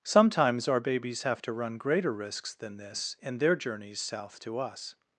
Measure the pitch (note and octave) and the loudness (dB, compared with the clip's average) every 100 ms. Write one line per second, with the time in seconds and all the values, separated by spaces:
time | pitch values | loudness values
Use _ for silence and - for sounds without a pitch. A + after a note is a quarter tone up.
0 | - G#3 A3 - C3+ A#2+ B2+ B2+ B2+ B2+ | 8 8 8 6 4 4 2 2 2 -2
1 | B2 A#2+ C3+ A#2 - A2+ A#2 A2+ C3+ E3+ | -2 -4 -4 -2 -4 -4 -4 -4 0 2
2 | F3 G#2+ G#2 - - - A2 G2+ G2+ G#2+ | 2 -4 -6 -8 -10 -12 -12 -12 -12 -8
3 | - - C3+ B2 D3+ E3+ C3 G#2+ G2+ G#2 | -8 -8 -8 0 2 2 -2 -8 -10 -10
4 | - G#2+ G2+ - A2+ A#2 B2+ G2 - - | -8 -8 -10 -12 -10 -6 -8 -10 -16 -18
5 | _ | _